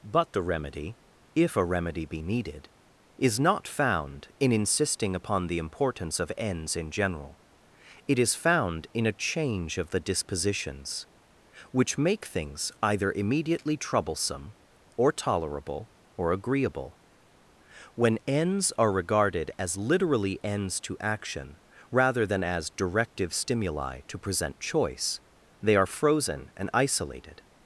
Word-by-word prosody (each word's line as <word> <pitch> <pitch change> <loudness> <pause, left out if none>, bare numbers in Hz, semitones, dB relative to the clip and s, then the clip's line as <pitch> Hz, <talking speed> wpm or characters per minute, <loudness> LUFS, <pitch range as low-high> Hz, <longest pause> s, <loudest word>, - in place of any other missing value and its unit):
But 165 +11 +1
the - - +1
remedy, 80 -6 -5 0.4
if 165 +2 +4
a - - +4
remedy 85 -2 -2
be 80 0 -8
needed, 115 +9 -5 0.5
is 130 -1 +3
not 185 +7 +4
found 80 - -1
in 135 -4 +4
insisting 110 -1 +3
upon 90 -1 -2
the 85 -1 -1
importance 90 - -2
of - - -3
ends 85 -8 -3
in 80 -2 -6
general. 85 -9 -3 0.7
It 140 -3 +3
is 120 - +5
found 150 - +2
in 115 -1 +1
a 110 - +3
change 100 - -2
of - - -4
the - - 0
dispositions 90 -6 -2 0.7
which 130 +1 +2
make 185 +9 +2
things 75 -5 -4
either 105 -2 +2
immediately 150 +8 0
troublesome 70 - -2 0.4
or - - +6
tolerable 75 -1 -3 0.3
or 85 -2 0
agreeable. 125 +7 -2 1.0
When 115 -2 +4
ends 180 +7 +3
are 110 -3 +5
regarded 100 +2 +2
as 95 -1 -1
literally 115 - +2
ends 100 -3 -2
to - - -7
action 100 -9 -5 0.3
rather 130 -3 +4
than 100 -2 0
as 85 -2 -2
directive 95 0 -1
stimuli 75 - -2
to - - -9
present 85 -7 -2
choice - - 0 0.4
they 105 +1 +5
are 95 -1 +6
frozen 145 - +1
and - - -6
isolated. - - 0
100 Hz, 130 wpm, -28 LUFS, 85-125 Hz, 1.0 s, or